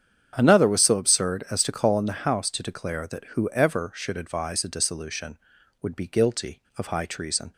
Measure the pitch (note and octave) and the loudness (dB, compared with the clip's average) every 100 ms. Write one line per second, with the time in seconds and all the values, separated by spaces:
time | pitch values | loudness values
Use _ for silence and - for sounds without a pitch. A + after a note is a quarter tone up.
0 | _ _ _ - B2+ G3+ A#2 G2+ - G2+ | _ _ _ 4 8 8 6 4 4 4
1 | F#2 - F#2 F#2+ - G2+ - - A2+ G#2 | 4 2 0 -4 -4 -4 -2 2 2 4
2 | G#2 F#2+ D3+ A2 - - - - F2+ D#2+ | 0 -2 -2 -2 -4 -6 -10 -8 -6 -6
3 | E2+ - - - G#2 A#2+ D3+ F#2 E2+ - | -6 -10 -6 -4 -2 2 2 2 -6 -8
4 | - F2+ E2 E2+ E2 E2+ F#2+ E2+ - D#2+ | -8 -8 -6 -6 -4 -6 -6 -2 -4 -4
5 | D#2 - D#2+ D#2+ _ _ _ _ G2+ E2+ | -8 -10 -10 -14 _ _ _ _ -8 -6
6 | F2 A2+ A#2 A#2+ - - _ - - E2+ | -2 2 2 2 -10 -14 _ -12 -4 -4
7 | E2+ - D#2+ - D#2 | -4 -8 -6 -6 -6